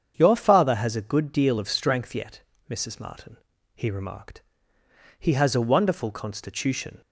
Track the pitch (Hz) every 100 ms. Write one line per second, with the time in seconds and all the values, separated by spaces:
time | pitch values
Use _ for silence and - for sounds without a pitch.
0 | _ - 170 233 - 196 131 110 117 113
1 | 101 147 147 143 139 113 98 - 143 127
2 | - 117 - - _ _ _ 117 - -
3 | 107 - - 113 _ _ _ _ 117 98
4 | 95 98 - - _ _ _ _ _ _
5 | - _ - 135 143 123 117 143 202 -
6 | 113 104 107 98 - - 135 131 - -
7 | _